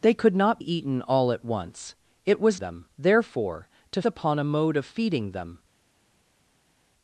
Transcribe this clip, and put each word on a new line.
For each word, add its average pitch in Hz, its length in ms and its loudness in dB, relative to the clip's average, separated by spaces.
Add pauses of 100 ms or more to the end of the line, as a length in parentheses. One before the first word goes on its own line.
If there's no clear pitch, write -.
They 226 120 6
could 214 220 4
not 202 260 2
eaten 139 440 -4
all 127 300 2
at 113 120 -4
once. 107 520 -8 (300)
It 202 140 2
was 202 200 2
them, 87 280 -10 (120)
therefore, 135 720 0 (240)
to 190 140 -4
upon 151 320 -2
a 147 60 -2
mode 151 320 0
of 139 100 -2
feeding 151 460 -4
them. 87 280 -12 (1400)